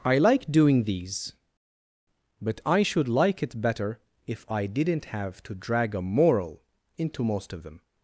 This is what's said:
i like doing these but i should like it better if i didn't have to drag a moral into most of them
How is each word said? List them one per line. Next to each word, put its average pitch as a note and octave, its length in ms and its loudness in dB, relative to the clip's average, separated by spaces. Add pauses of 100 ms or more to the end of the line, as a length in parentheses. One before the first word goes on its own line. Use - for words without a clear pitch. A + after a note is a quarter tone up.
i C3 140 4
like G#3 340 4
doing C#3+ 340 6
these F#2+ 480 -6 (1080)
but G#2+ 240 -4
i E3+ 160 2
should E3 260 0
like D#3 360 0
it A#2+ 180 -8
better A2 380 -4 (260)
if - 240 -8
i G#2 160 0
didn't D3+ 400 -2
have G2+ 400 -8
to G#2 100 -12
drag A#2 400 -2
a G2 60 -2
moral G2 640 0 (340)
into D#3+ 260 -6
most G#2+ 300 -4
of E2+ 120 -12
them D#2+ 180 -16 (220)